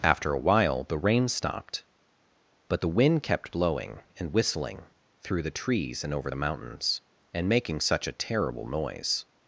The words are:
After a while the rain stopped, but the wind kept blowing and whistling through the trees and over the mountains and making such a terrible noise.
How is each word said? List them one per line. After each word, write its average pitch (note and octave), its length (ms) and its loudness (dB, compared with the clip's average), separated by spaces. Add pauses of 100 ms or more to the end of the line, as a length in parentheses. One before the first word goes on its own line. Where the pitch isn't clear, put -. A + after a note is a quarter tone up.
After D#2 300 2
a C2+ 60 0
while D#2 440 4
the D#2 140 -4
rain A2+ 300 2
stopped, - 560 -6 (840)
but F2+ 140 0
the F2+ 60 0
wind C3+ 340 6
kept - 300 -2
blowing C2 480 0 (180)
and D#2+ 160 -4
whistling G#2 500 0 (380)
through F2 220 -2
the D2+ 80 -2
trees D2+ 520 -2
and D2 100 -4
over C#2 180 -4
the C2 80 -4
mountains C#2 640 -4 (340)
and F2 140 0
making G2+ 320 0
such - 260 0
a C2+ 60 -4
terrible B1 560 -2
noise. C#2 580 -4 (220)